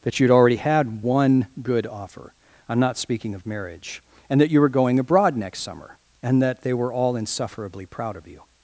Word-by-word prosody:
That 120 - -3
you'd 130 -2 +4
already 120 -1 +7
had 125 -4 -1
one 130 +1 +2
good 120 -3 -2
offer 100 -4 -15 0.4
I'm 120 +1 -1
not 125 -2 +1
speaking 115 -3 -5
of 95 +1 -15
marriage 100 -6 -10 0.3
and 135 +1 +3
that 150 +1 +4
you 150 - +5
were 145 -1 +5
going 130 -1 +2
abroad 180 +3 +3
next 95 -5 -7
summer, - - -14 0.2
and 130 +2 +2
that 130 -1 -2
they 130 - -4
were 125 0 -3
all 125 0 -1
insufferably 100 -3 -7
proud - - -9
of - - -19
you." - - -22
125 Hz, 200 wpm, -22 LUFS, 110-130 Hz, 0.4 s, already